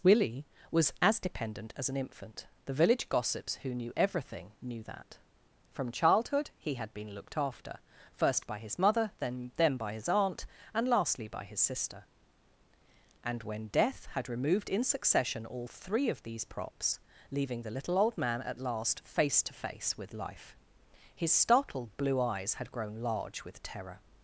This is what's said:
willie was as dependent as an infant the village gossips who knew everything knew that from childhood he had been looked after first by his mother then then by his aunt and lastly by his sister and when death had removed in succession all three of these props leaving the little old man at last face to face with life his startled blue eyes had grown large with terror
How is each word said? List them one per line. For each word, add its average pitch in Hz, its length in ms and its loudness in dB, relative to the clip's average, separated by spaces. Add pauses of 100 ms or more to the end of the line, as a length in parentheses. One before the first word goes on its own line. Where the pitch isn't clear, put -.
willie 151 440 6 (240)
was 165 300 4
as 196 180 6
dependent 110 580 -4
as 127 100 -4
an 135 100 0
infant - 500 -6 (180)
the 135 80 -4
village 185 340 4
gossips - 540 0
who 127 140 -4
knew 120 200 -4
everything 107 640 -2
knew 120 240 -6
that - 360 -14 (520)
from 127 200 -4
childhood 226 680 4
he - 160 -4
had 120 180 -6
been 107 220 -8
looked - 240 -8
after 139 380 -4 (360)
first - 360 0
by 107 100 -6
his 104 220 -8
mother 208 400 4
then 123 380 -4
then 147 200 4
by 107 160 -4
his 110 160 -4
aunt 196 380 0 (260)
and 240 140 2
lastly 196 400 2
by 95 160 -8
his 101 180 -4
sister - 460 -2 (1200)
and 120 180 -2
when 107 240 -4
death 208 460 2
had 127 160 -2
removed 143 400 2
in 226 160 0
succession - 600 0
all 123 220 -6
three 240 400 -2
of 156 160 -2
these 113 220 -6
props - 560 -6 (280)
leaving 127 340 -2
the 110 80 -4
little 151 260 0
old 220 200 2
man 123 260 0
at 127 140 -6
last 117 440 -2
face - 420 2
to - 80 -6
face - 460 -6
with 98 160 -8
life 98 440 -8 (560)
his 160 200 0
startled 147 640 4
blue 135 240 2
eyes 101 320 0
had - 180 -8
grown 110 300 -4
large 107 420 -2
with - 180 -12
terror 95 380 -10 (240)